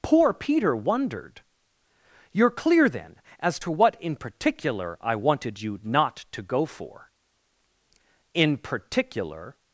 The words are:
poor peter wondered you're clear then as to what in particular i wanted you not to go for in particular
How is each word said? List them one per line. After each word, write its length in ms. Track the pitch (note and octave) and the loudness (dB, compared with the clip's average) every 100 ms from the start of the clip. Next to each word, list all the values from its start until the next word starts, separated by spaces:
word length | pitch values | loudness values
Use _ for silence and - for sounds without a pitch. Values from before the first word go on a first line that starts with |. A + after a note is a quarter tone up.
poor 320 | - D#4+ D4+ | 4 4 4
peter 420 | - - D4+ G3+ | 0 -2 0 2
wondered 640 | A2+ A#2+ A#3+ C4 G#2+ C2 - _ _ _ _ _ _ _ _ _ | 0 -2 -2 -2 -6 -12 -20 _ _ _ _ _ _ _ _ _
you're 200 | F#3+ A#3 | 2 2
clear 380 | A#3+ D#4+ E4 C4+ | 2 2 4 4
then 280 | A#2 D#2+ - _ - | 2 -12 -20 _ -4
as 200 | F3 - | -4 -2
to 120 | F3+ | -6
what 280 | D#3+ A3 - | 4 4 4
in 140 | E3 D3 | -6 -6
particular 840 | A#2+ _ D#4 D#4 D3+ G#2+ F2 E2+ | -8 _ -2 -2 -4 -4 -6 -6
i 140 | A2+ A2 | -4 0
wanted 460 | B2 C#3+ A#2+ G2+ | 0 0 -4 -8
you 180 | G#2+ G2+ | -8 -8
not 420 | G#2+ C3+ C#3 - - | -2 0 0 -4 -16
to 100 | - | -14
go 240 | G2 B2+ D#3 | -4 -4 -4
for 460 | - - - - _ _ _ _ _ _ _ _ _ _ _ _ | -8 -14 -14 -20 _ _ _ _ _ _ _ _ _ _ _ _
in 240 | E3+ D#3 C#3+ | 2 2 2
particular 1000 | - B2 _ B3 B3+ - E2+ D#2 G2 - _ | -4 -8 _ -2 -2 -6 -8 -10 -16 -18 _